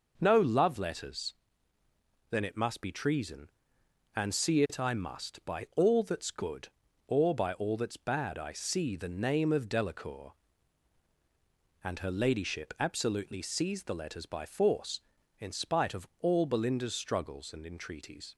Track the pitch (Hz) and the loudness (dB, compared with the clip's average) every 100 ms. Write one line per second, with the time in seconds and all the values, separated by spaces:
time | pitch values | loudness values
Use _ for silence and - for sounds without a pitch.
0 | _ - 175 226 151 117 175 117 87 80 | _ 2 6 8 8 6 4 2 -4 -4
1 | 71 71 - - _ _ _ _ _ _ | -10 -8 -10 -12 _ _ _ _ _ _
2 | _ _ _ 113 98 107 117 - 95 - | _ _ _ -2 -2 -2 -2 -2 -8 -2
3 | 143 151 101 69 73 _ _ _ _ _ | 0 0 -4 -10 -16 _ _ _ _ _
4 | _ - 101 - - 156 143 - 127 117 | _ -4 -2 0 2 4 4 2 -2 -2
5 | 82 65 - - - 82 - - 190 233 | -4 -8 -12 -10 -8 -6 -2 4 6 6
6 | 214 - - - 87 69 - _ _ _ | 2 -4 -4 -6 -6 -6 -14 _ _ _
7 | - 131 170 139 92 92 104 110 117 - | 0 4 4 4 0 0 -2 0 -2 -4
8 | - 139 123 80 76 - - 185 151 92 | -2 -2 -2 -6 -8 -8 -2 0 0 -2
9 | 90 87 120 151 156 151 107 113 98 - | -4 -2 2 4 4 2 2 0 0 -4
10 | 80 69 69 _ _ _ _ _ _ _ | -10 -10 -14 _ _ _ _ _ _ _
11 | _ _ _ _ _ _ _ _ 92 90 | _ _ _ _ _ _ _ _ -6 -2
12 | 95 92 127 117 90 - 78 - 160 - | -2 2 2 2 -2 -6 -8 -2 -2 0
13 | 120 101 98 95 - - 175 196 - 90 | 0 0 -4 -8 -6 -2 -2 -2 -6 -6
14 | 78 85 82 80 78 - 202 110 - - | -6 -10 -8 -8 -8 2 4 4 -4 -10
15 | _ _ _ _ 98 - - 165 117 98 | _ _ _ _ -10 -8 -2 0 0 -2
16 | - _ 175 175 156 120 117 127 123 - | -10 _ 2 2 4 2 2 0 -2 -6
17 | - 101 82 69 - 80 80 87 - 78 | -2 -2 -2 -10 -12 -12 -10 -10 -10 -10
18 | - 73 - | -12 -14 -14